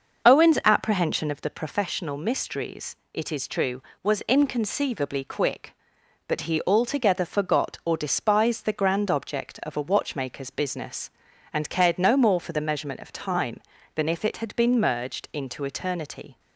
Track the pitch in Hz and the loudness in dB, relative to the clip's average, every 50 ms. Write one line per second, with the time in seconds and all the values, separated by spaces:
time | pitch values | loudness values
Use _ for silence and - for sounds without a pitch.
0 | _ _ _ _ _ 240 262 302 330 339 302 - - 208 214 - - - 208 180 | _ _ _ _ _ 8 8 8 8 6 6 4 4 2 2 2 2 0 2 2
1 | 175 156 - - 165 151 147 - - 147 _ - 165 147 - 208 190 - - - | 2 0 0 -2 -2 -2 -4 -2 -6 -8 _ -6 -8 -4 -2 -2 -2 -2 -6 -6
2 | 180 156 143 143 160 208 269 - - - - 143 127 - - - - - - _ | -6 -6 -6 -4 -4 -4 -4 -4 -6 -6 -6 -6 -6 -6 -8 -12 -12 -14 -14 _
3 | _ _ - - 151 - 160 139 - - - 175 151 127 123 131 _ - - _ | _ _ -8 -8 -6 -4 -6 -6 -6 -4 -2 -2 -2 -2 -2 -6 _ -18 -20 _
4 | _ 196 214 196 - - 254 285 285 262 - 240 214 - - - 285 277 226 - | _ 0 0 0 0 2 4 4 4 2 2 -2 -2 -2 -2 -2 -2 -2 0 -2
5 | 143 - 143 139 135 _ - - 190 143 - - - - _ _ _ _ _ _ | -2 -2 -2 -6 -4 _ -2 0 0 0 0 -6 -16 -20 _ _ _ _ _ _
6 | _ _ _ _ _ - 156 151 151 156 165 156 - - 196 220 240 - - 254 | _ _ _ _ _ -2 -2 -2 0 -2 -2 0 2 4 4 4 2 2 -2 2
7 | - 208 180 - 180 - - 202 190 - 170 147 117 - - - _ 170 165 160 | 2 2 2 2 -2 -2 0 -2 2 4 2 2 2 0 -6 -6 _ -2 0 0
8 | 156 147 - - _ 220 208 214 220 240 226 - - 214 208 - 196 190 190 202 | 0 -4 -4 0 _ 2 4 4 4 2 0 0 -2 -4 -2 0 0 2 2 2
9 | 208 196 165 139 - - - 135 - - - - - 156 - 156 143 147 190 - | 2 0 0 0 -2 -4 -6 -6 -8 -8 -14 -10 -10 -6 -4 -4 -2 2 0 0
10 | - - - 143 131 131 - - 135 - _ - 147 135 - 131 120 113 - - | 0 -2 -6 -6 -6 -6 -6 -10 -12 -8 _ -4 -4 -2 -4 -8 -8 -8 -10 -12
11 | - - _ _ _ _ _ _ _ - - 156 151 - - 185 180 175 170 - | -12 -12 _ _ _ _ _ _ _ -6 -4 -4 -4 -2 2 4 4 4 4 4
12 | 180 196 247 277 254 214 190 175 - - 147 151 151 156 151 143 - 143 135 - | 2 4 4 6 4 4 4 2 0 -2 -4 -2 -2 -2 -4 -4 -4 -8 -8 -8
13 | - - - - - 196 180 180 147 120 - - _ _ _ - - _ _ - | -10 -14 -14 -10 -6 -2 -2 -2 -2 -2 -6 -10 _ _ _ -20 -20 _ _ -2
14 | 151 156 170 - - - - - 226 208 - - 233 240 254 240 190 139 120 120 | 0 0 -2 0 -2 -4 -2 -4 -8 -6 0 0 2 2 4 4 2 2 0 -2
15 | 123 131 - - - - - 151 139 131 - - 143 139 - - - 185 180 175 | -4 -6 -8 -10 -12 -8 -8 -6 -6 -6 -6 -6 -6 -6 -6 -4 -4 -4 -4 -4
16 | 151 - - - - 147 135 _ _ _ _ | -6 -8 -10 -14 -14 -16 -18 _ _ _ _